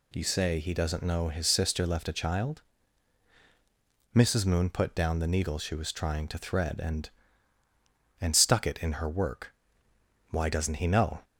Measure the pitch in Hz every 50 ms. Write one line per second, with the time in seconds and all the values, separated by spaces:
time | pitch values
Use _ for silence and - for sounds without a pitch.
0 | _ _ - - 78 - - 98 92 87 85 80 76 90 85 87 85 80 87 82
1 | - 90 85 85 85 80 76 82 80 - - - 95 - - - 90 85 85 82
2 | - - - - - 82 87 95 110 143 156 - _ _ _ _ _ _ _ _
3 | _ _ _ _ _ _ _ - - _ _ _ _ _ _ _ _ _ _ _
4 | _ _ - 117 120 - - 117 95 95 90 87 90 90 - - 92 76 - -
5 | 85 82 82 82 82 82 90 95 90 78 76 76 - - 76 78 78 - - -
6 | - 80 76 76 78 76 - 82 - - - 95 87 - - - 80 82 78 78
7 | 76 - _ _ _ _ _ _ _ _ _ _ _ _ _ _ _ _ _ _
8 | _ _ _ _ 92 82 78 - - - 123 110 - 78 71 - - 82 73 -
9 | 85 78 80 92 95 69 - _ - - _ _ _ _ _ _ _ _ _ _
10 | _ _ _ _ _ _ - 80 80 82 82 80 78 - 78 76 85 85 92 113
11 | 107 80 - - - _ _